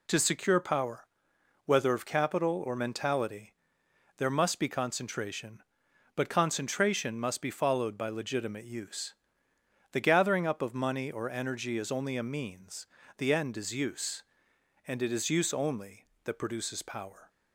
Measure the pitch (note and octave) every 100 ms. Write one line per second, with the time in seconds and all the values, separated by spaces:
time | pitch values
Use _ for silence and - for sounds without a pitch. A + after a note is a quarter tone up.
0 | - E3 - D#3+ - F3+ - D3 B2+ A#2
1 | - _ _ _ _ _ - C3+ B2+ A#2+
2 | - D3+ D3+ F3 E3+ F3 B2+ B2 A#2+ A#2+
3 | C#3+ C#3 A2 G#2 G#2+ _ _ _ _ _
4 | _ _ C3 C#3+ F3 - D3 - B2+ -
5 | B2 - G#2 - A2 A#2 _ _ _ _
6 | _ - C#3 - E3 - C3+ - G3+ G3
7 | B2 A2+ A#2+ - C3 - C#3+ C3 A2+ G#2
8 | A2 A2 A2 C3 A2+ G#2 A#2+ A#2+ G2 -
9 | - _ _ _ _ _ _ _ _ C3
10 | D3+ E3 G3 F#3 E3 D3+ B2+ B2+ C3 C3
11 | C3 A2+ A#2+ B2+ C3 B2 A#2+ A2+ G#2+ C3
12 | C#3 B2+ A#2 D3 A#2 F#2 F#2+ - - -
13 | - - C3+ D#3 C#3+ A2 G#2 B2 C3 -
14 | - - _ _ _ _ _ _ - B2
15 | A#2+ A#2+ - E3 E3 C3 D3 A#2+ G2 F#2+
16 | _ _ - - A2+ A2+ - G#2 - A2+
17 | G2 F#2+ - _ _